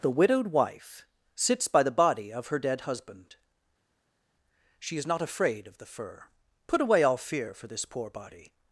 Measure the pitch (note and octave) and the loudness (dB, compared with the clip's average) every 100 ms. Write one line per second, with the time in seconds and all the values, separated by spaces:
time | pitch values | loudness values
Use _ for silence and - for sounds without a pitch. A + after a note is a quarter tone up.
0 | C#3+ B2+ G3+ C4 G#3+ D3+ G2+ - - - | 0 4 4 4 2 2 2 -2 -20 -20
1 | _ _ _ - - B3 - - C3+ B2+ | _ _ _ -4 0 0 4 4 4 4
2 | E3+ A2+ G#2 A#2 A#2+ D3 C3+ C3 - B2 | 4 2 -6 -10 -6 -4 -2 -4 -4 -8
3 | - F#2+ F#2 - _ _ _ _ _ _ | -8 -20 -20 -20 _ _ _ _ _ _
4 | _ _ _ _ _ _ _ _ - D#3+ | _ _ _ _ _ _ _ _ -8 -8
5 | D3+ E3 E3 - F3 G#2+ G2+ - A#2 - | -2 -2 -4 0 -2 -2 -12 -20 -18 -12
6 | G2+ F2 - _ _ _ - E4+ B3+ G3 | -12 -14 -20 _ _ _ -4 -2 4 6
7 | C#3 B2+ - D3+ A2 - A2+ A2+ - B2+ | 6 2 -4 -6 -6 -10 -12 -12 -10 -10
8 | A2 - G2+ F2 - _ _ | -6 -4 -6 -10 -20 _ _